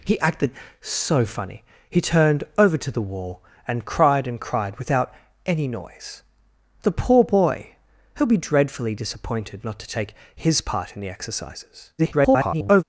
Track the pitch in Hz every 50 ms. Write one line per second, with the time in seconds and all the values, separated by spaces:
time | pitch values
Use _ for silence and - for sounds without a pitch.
0 | _ - 220 - 151 160 156 - - 123 - - - - _ _ - - - -
1 | - - 165 131 117 104 - - 98 92 98 - _ _ _ _ _ _ - 180
2 | - - 170 170 156 151 147 143 - _ _ - 208 196 160 143 - 131 117 127
3 | 107 95 98 95 92 92 90 - _ _ _ _ _ - 120 120 - - - -
4 | 165 143 143 139 131 127 120 113 - - - 113 104 98 98 - 127 - 143 127
5 | 123 - - - _ _ _ _ _ - 175 156 147 131 117 98 82 - - -
6 | - - - - _ _ _ _ _ _ _ _ _ _ _ _ - 208 175 -
7 | - - 247 247 233 - 208 196 185 151 - - - - _ _ _ _ _ _
8 | _ _ _ - 294 226 233 185 - - 151 143 143 139 - - 123 113 107 104
9 | 110 - - - - - 120 113 104 - - 98 - 113 104 - - - - 117
10 | 107 - - - - _ _ - - 160 156 - - - - 98 85 - - 101
11 | 101 95 87 _ - - - - - 69 - - - _ _ - - _ _ -
12 | 160 - - 143 139 254 269 254 - 95 160 160 147 - 202 190 165